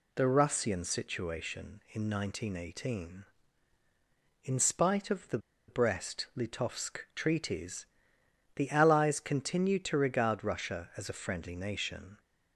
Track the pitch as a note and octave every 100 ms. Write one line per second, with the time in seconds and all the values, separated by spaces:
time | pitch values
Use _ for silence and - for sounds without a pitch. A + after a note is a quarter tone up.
0 | _ - C3 C3+ D3 - A#2 F2+ F2 -
1 | - - F2 D#2+ - F#2 F2 F2 _ A2
2 | G#2+ G2+ G2+ - A2 F2+ E2+ - C3 A2
3 | E2+ F#2 G2+ _ _ _ _ _ _ _
4 | _ _ _ _ - C3 - - F3 G3+
5 | - F#3+ - A#2 - _ - - A#2 F2+
6 | - - - - A2+ - A#2+ - - -
7 | - - D#3+ D#3+ - D#2+ F2 - - _
8 | _ _ _ _ _ - C#3 D3 D#3+ D3+
9 | D3+ D3 - C#3+ - F3+ F#3+ G3 - D3+
10 | C3+ B2+ A2+ G#2 G#2 F#2 - F2+ E2+ -
11 | G2+ - - F2+ E2 F2 G2 G2 - E2
12 | E2+ G#2 _ _ _